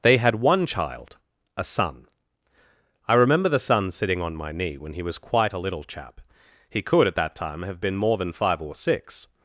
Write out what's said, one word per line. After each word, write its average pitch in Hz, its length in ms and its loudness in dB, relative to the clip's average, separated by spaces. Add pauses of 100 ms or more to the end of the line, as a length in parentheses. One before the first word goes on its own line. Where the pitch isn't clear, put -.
They 123 160 6
had 117 180 4
one 160 300 2
child, 67 520 -6 (380)
a - 80 -4
son. 76 420 -2 (1000)
I 110 80 4
remember 143 340 4
the 143 100 2
son 101 320 0
sitting 90 300 -2
on 85 140 -4
my 78 160 -8
knee 82 260 -4
when 76 160 -10
he 85 80 -8
was 85 160 -4
quite 110 360 0
a 95 60 -6
little 87 240 -6
chap - 380 -16 (480)
he 110 140 -4
could 160 240 4
at 90 100 -2
that 80 200 -2
time 80 280 -8
have 90 180 -8
been 95 160 -2
more 107 220 2
than 90 140 -4
five 90 280 0
or 76 140 -8
six. - 540 -4 (160)